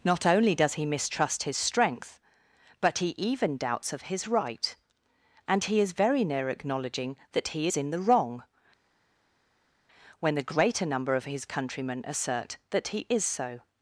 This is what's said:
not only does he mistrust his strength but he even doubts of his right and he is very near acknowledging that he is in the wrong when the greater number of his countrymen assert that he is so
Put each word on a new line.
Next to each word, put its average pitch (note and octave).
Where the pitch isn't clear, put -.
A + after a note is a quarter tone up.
not F3+
only F#3
does D3+
he D3+
mistrust -
his C#3
strength -
but F3
he F3
even G3+
doubts A#2+
of C#3
his F#3
right D#3
and F#3+
he G#3
is F#3+
very A#3
near C#3
acknowledging C3
that -
he D#3
is F3
in C#3+
the E3
wrong E3
when D#3
the C#3
greater F3
number C3+
of B2+
his C#3
countrymen B2+
assert A#2+
that -
he -
is A#3
so B2